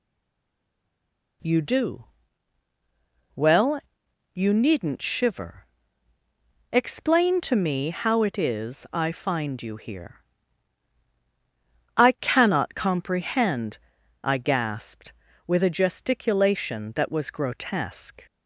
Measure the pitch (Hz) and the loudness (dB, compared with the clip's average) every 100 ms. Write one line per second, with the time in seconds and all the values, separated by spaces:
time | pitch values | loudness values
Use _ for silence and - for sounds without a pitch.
0 | _ _ _ _ _ _ _ _ _ _ | _ _ _ _ _ _ _ _ _ _
1 | _ _ _ _ 160 165 147 262 214 117 | _ _ _ _ 0 0 2 0 0 -6
2 | - _ _ _ _ _ _ _ _ _ | -16 _ _ _ _ _ _ _ _ _
3 | _ _ _ - 156 170 254 294 _ _ | _ _ _ 0 4 6 4 -2 _ _
4 | _ _ _ - 196 208 262 311 160 131 | _ _ _ -2 2 4 4 2 0 -4
5 | - - 240 - 85 - _ _ _ _ | -4 0 0 -2 -12 -12 _ _ _ _
6 | _ _ _ _ _ _ _ 247 - - | _ _ _ _ _ _ _ -2 -2 -6
7 | - 330 359 370 - 220 165 135 143 165 | 2 2 2 0 0 0 0 -2 -4 -4
8 | 226 226 214 - 147 107 113 - - 170 | -2 0 0 0 -2 -2 -6 -10 -8 -4
9 | 160 165 - 165 147 131 113 110 - 95 | -4 -4 -4 -4 -4 -6 -8 -10 -10 -12
10 | 87 - _ _ _ _ _ _ _ _ | -12 -18 _ _ _ _ _ _ _ _
11 | _ _ _ _ _ _ _ _ _ - | _ _ _ _ _ _ _ _ _ 4
12 | 240 - - - 226 156 - - 196 180 | 4 4 0 4 6 4 0 -2 0 0
13 | - 180 - - 214 127 110 - _ _ | -2 -4 -2 0 0 0 -4 -8 _ _
14 | _ _ 131 135 123 135 113 107 - - | _ _ -2 -2 0 0 0 -6 -10 -14
15 | - _ _ _ - 175 185 165 185 - | -16 _ _ _ -2 2 2 2 0 0
16 | - 254 - 196 196 196 - 110 107 113 | -2 -2 0 2 2 2 -4 -6 -6 -4
17 | - 156 147 - 139 - - 185 95 - | -2 -2 -4 -4 -6 -4 -6 -6 -6 -8
18 | - - - _ | -14 -14 -20 _